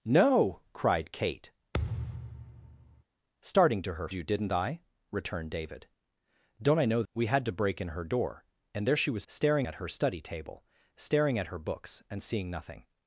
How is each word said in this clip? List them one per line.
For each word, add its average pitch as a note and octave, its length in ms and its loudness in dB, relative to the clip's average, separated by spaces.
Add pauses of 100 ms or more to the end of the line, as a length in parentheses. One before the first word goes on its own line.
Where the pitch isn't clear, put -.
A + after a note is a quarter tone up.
"No!" D#3+ 580 4 (120)
cried E2+ 380 0
Kate, - 400 -4 (1900)
starting C#3+ 400 4
to F2 140 -6
her D#2+ 180 -6
you, F2+ 100 -4
didn't G#2 300 0
I?" G2 300 -2 (280)
returned E2+ 400 -4
David. D#2 360 -8 (720)
"Don't C#3+ 180 4
I C#3+ 60 4
know? A2+ 280 2
We A#2 140 0
had C3 200 0
to G#2+ 60 0
break G2 280 0
in F2+ 80 -4
her E2 160 -6
door, E2 400 -4 (280)
and G#2 140 -2
there C#3+ 100 4
she - 140 0
was G#2+ 160 -2
staring D3 400 2
at D#2+ 80 -6
her F2 140 -8
study G2 340 -2
table, - 420 -10 (320)
staring D3 400 2
at F#2+ 120 -2
her F2+ 100 -8
books - 500 -6
and G2 140 -6
seeing F#2+ 260 -2
nothing. D#2+ 380 -10 (200)